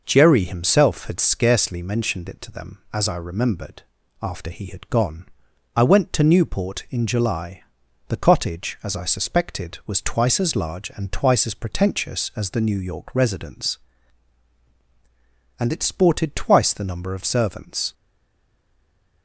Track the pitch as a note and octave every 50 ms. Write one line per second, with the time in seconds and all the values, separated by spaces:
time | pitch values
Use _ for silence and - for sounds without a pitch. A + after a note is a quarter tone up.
0 | _ - - C3 D3 E3+ D3+ A2 F2+ - F#2+ F2 E2 - - C#3+ D3+ A2+ F2 -
1 | - - F2 - - - - - A#2+ A#2 A#2+ A2 - - F2+ F2 F2 F#2 G#2 A#2
2 | A2+ - - F#2 F2 - - _ - - - - E2 F2+ G2 - _ - - G#2+
3 | G2+ - F2+ F2 E2 F2 F2 G#2 B2 B2+ G2 E2 C#2 - - - _ _ _ _
4 | _ _ _ _ - F#2+ F2+ - - E2 D#2 - G2+ F2 F#2+ F2+ - _ - A#2
5 | G#2+ D#2+ D#2 E2 F#2 - - _ _ _ _ _ _ _ _ A#2+ A#2+ C3+ F#3 G#3
6 | F3+ - - - D3+ D#3 E3 F#3 D#3 - - G2+ F2+ F#2 G2 - - - - A#2+
7 | A#2 G#2 B2 A#2+ A#2+ A2+ F2+ E2 F2 F2 F#2 - _ _ _ _ _ _ _ _
8 | _ _ A2+ - - - - - - G2 E2 F2 - - - _ - G#2 F#2+ F2+
9 | F2+ F2 - - - - - F3 F3 - - - F2+ E2+ - - _ - G2 -
10 | - - - A#2 A#2+ B2+ - - F#3+ E3 - G#2+ E2+ D#2+ E2 F#2 - - - -
11 | G2 F#2 - - - C3+ B2+ A#2+ - A2+ - - - G#2+ - - G3+ G#3 - -
12 | - - - - - - - G#2+ G2+ - - A#2+ A2 A2 G2+ G2 F#2 F2+ E2 E2
13 | - - - C3 C3 A#2 G2+ E2 - D#2 - A#2 - - - _ _ _ _ _
14 | _ _ _ _ _ _ _ _ _ _ _ _ _ _ _ _ _ _ _ _
15 | _ _ _ _ _ _ _ _ _ _ _ _ A#2+ A#2+ - - - - - -
16 | F#3+ F3 D#3+ - E3 D3 - - - - G#3 C#3+ - - - - G#2 F#2+ F2+ F2
17 | F2+ F#2+ F#2+ F#2+ - - - B2 A2+ G2 - E2+ - - - - - - _ _
18 | _ _ _ _ _ _ _ _ _ _ _ _ _ _ _ _ _ _ _ _
19 | _ _ _ _